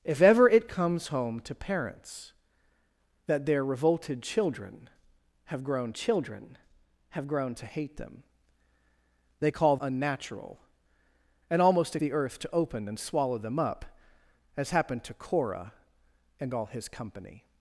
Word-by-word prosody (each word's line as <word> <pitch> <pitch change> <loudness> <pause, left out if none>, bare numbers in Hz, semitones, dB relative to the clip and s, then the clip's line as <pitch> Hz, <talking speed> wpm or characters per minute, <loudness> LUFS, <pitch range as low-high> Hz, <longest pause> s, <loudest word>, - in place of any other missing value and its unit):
If 155 -3 -2
ever 225 +7 +10
it 225 0 +6
comes 170 -4 -1
home 120 -5 -3
to - - -10
parents - - -7 0.9
that 145 -2 0
their 150 -3 +2
revolted 140 0 0
children 190 - -3 0.6
have 130 - -7
grown 130 -5 -3
children 145 - -3 0.5
have 140 - -7
grown 135 -5 -2
to 115 - -13
hate 150 -1 -8
them, - - -15 1.1
they 150 0 +2
call 150 -3 +4
"unnatural," 135 0 -5 0.9
and 170 +1 +3
almost 175 -3 +5
the 150 -2 -1
earth 140 -5 -2
to 160 - -8
open 130 -11 -2
and 105 0 -8
swallow 135 -6 -1
them 110 0 -5
up, - - -2 0.7
as 140 +3 -3
happened 145 -8 0
to - - -12
Korah - - -3 0.7
and 130 -1 -5
all 115 -2 -2
his - - -10
company. - - -14
145 Hz, 135 wpm, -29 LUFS, 130-165 Hz, 1.1 s, ever